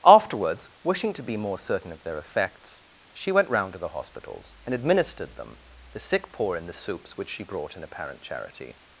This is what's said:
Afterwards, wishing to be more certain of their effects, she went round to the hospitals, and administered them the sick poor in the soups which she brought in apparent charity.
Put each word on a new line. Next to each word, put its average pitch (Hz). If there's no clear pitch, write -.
Afterwards, 135
wishing 180
to -
be 113
more 101
certain 95
of 78
their 82
effects, -
she -
went 190
round 98
to 92
the 82
hospitals, -
and 127
administered 127
them 55
the -
sick -
poor 98
in 82
the 85
soups -
which 98
she -
brought 80
in 85
apparent 73
charity. 58